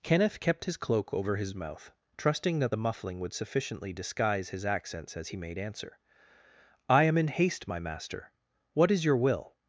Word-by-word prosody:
Kenneth 205 +6 +3
kept 170 -1 0
his 180 -3 -3
cloak 110 -4 -1
over 100 0 0
his 100 -1 -4
mouth, 80 -6 -10 0.3
trusting 155 +2 +1
that 125 -5 +1
the 110 - 0
muffling 110 -5 -4
would 90 - -6
sufficiently 115 -8 -4
disguise 95 +1 -1
his 95 +1 -8
accents 85 -6 -4
as 80 - -7
he 100 - -8
made 85 -2 -9
answer. 105 +2 -8 0.9
"I 155 - +9
am 160 +1 +4
in 160 -2 +4
haste, 175 +5 +1
my 85 - -4
master. 80 -2 -8 0.4
What 170 +6 +6
is 185 -5 +3
your 145 -3 +6
will?" 130 +1 +1
110 Hz, 185 wpm, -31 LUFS, 95-155 Hz, 0.9 s, I